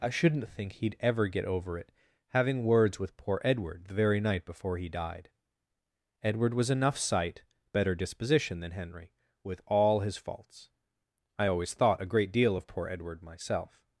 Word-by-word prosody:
I 120 - 0
shouldn't 150 +3 +2
think 100 -3 -8
he'd 110 0 -4
ever 115 -3 +2
get 95 - -3
over 90 -2 -3
it, 85 - -13 0.4
having 130 -1 +2
words 110 -4 +5
with 95 -1 -7
poor 100 -2 -2
Edward 90 -9 0
the 100 - -14
very 105 0 +3
night 105 -4 0
before 90 +1 -6
he 90 0 -7
died. 85 +1 -7 0.9
Edward 115 +2 +1
was 125 +1 +2
enough 135 +1 +3
sight 85 -6 0 0.3
better 100 -2 +2
disposition 95 - 0
than 85 0 -9
Henry, 85 -2 -11 0.3
with 90 -2 -8
all 105 +1 +5
his 100 -2 -4
faults. - - -13 0.7
I 105 - +2
always 90 -3 0
thought - - +4
a 95 - -5
great 100 -1 +1
deal 120 -5 +4
of 90 - -6
poor - - -6
Edward, 85 -2 -9
myself." 80 +2 -6
100 Hz, 175 wpm, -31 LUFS, 90-115 Hz, 0.9 s, words